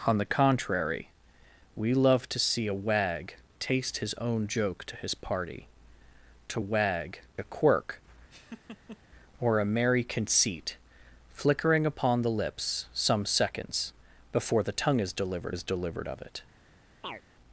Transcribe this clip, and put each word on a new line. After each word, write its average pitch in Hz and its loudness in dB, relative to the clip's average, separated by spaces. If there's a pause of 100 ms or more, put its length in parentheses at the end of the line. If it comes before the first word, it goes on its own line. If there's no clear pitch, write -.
On 110 4
the 101 0
contrary, 98 2 (640)
we 110 0
love 131 4
to - -4
see - 0
a 101 -2
wag 98 0 (260)
taste - -2
his 110 -4
own 113 -2
joke 104 -2
to - -12
his - -8
party; 90 -6 (800)
to - -4
wag 98 0 (200)
a 98 -8
quirk, - 2 (1400)
or 117 2
a 104 2
merry 120 2
conceit, - -2 (580)
flickering 156 2
upon 123 2
the 117 2
lips - -4
some 104 2
seconds - -2 (380)
before 113 2
the 101 -4
tongue 135 2
is 92 -2
delivered 92 -4
is 90 -6
delivered 87 -4
of 67 -8
it. - -14 (1120)